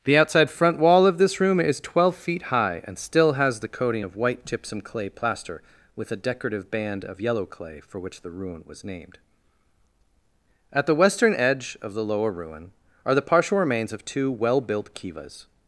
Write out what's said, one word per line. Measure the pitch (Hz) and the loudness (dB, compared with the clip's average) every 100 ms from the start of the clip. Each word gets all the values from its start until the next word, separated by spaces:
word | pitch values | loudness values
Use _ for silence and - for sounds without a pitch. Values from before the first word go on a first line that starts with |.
The | - 147 | 4 4
outside | 156 165 151 | 6 4 2
front | - 170 147 | 4 2 4
wall | 160 180 | 6 8
of | 190 170 | 6 4
this | 190 - | 0 2
room | 190 185 | 2 2
is | 156 135 | 0 -2
twelve | - 170 180 | -2 2 2
feet | 170 - 170 | 0 -6 -6
high | - 127 101 85 | -2 0 0 -4
and | - 92 | -12 -14
still | - 160 160 | 0 4 4
has | 135 135 113 | 4 0 -2
the | 107 | -10
coating | - 123 113 | -4 -2 -2
of | 98 | -6
white | 92 123 123 | -2 -2 -2
gypsum | - 117 - 107 | -6 -8 -8 -12
clay | - 117 98 | -8 -8 -8
plaster | - 117 98 - 82 _ _ _ - | -4 -4 -4 -10 -14 _ _ _ -12
with | 107 | -8
a | 104 | -6
decorative | 123 120 123 104 90 | -6 -4 -4 -6 -4
band | 110 107 98 | -4 -4 -6
of | 95 95 | -8 -6
yellow | 113 117 | -2 -2
clay | 90 - 82 76 | -4 -10 -14 -14
for | _ 98 | _ -10
which | 90 - | -10 -12
the | 90 | -14
ruin | 87 95 82 | -10 -10 -10
was | 76 76 | -16 -16
named. | 104 90 87 - _ _ _ _ _ _ _ _ _ _ _ _ _ _ _ | -12 -12 -16 -20 _ _ _ _ _ _ _ _ _ _ _ _ _ _ _
At | 139 143 | -2 2
the | |
western | 151 190 196 226 | 4 4 6 2
edge | 190 123 135 120 - | 4 2 2 -4 -12
of | 110 | -8
the | 104 | -4
lower | 107 104 110 | -2 0 0
ruin | 87 82 78 90 _ _ _ | -4 -12 -14 -16 _ _ _
are | - | 0
the | 135 | 0
partial | 139 170 170 202 | 4 2 4 0
remains | 170 117 110 | 0 -2 -4
of | 110 | -8
two | - 139 135 | -6 -4 -2
well | 117 113 135 | 0 2 2
built | 113 104 - | 0 -6 -6
kivas. | - 92 78 73 - - _ | -12 -12 -12 -16 -18 -20 _